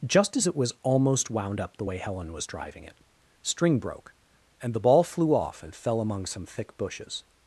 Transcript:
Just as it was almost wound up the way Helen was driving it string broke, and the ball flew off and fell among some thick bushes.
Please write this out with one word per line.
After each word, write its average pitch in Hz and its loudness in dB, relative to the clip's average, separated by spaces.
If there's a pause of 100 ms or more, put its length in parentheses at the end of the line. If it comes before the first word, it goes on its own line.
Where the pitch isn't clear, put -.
Just 190 4
as 262 2
it 175 -2
was 123 0
almost 131 4
wound 104 -2
up - -8
the 107 -6
way 92 -4
Helen 90 -8
was 80 -8
driving 76 -12
it 76 -20 (460)
string 165 2
broke, - -10 (480)
and 117 -4
the 110 -2
ball 131 8
flew 160 2
off 85 -2
and 78 -14
fell 113 -2
among 101 -2
some 87 -10
thick - -12
bushes. - -8 (220)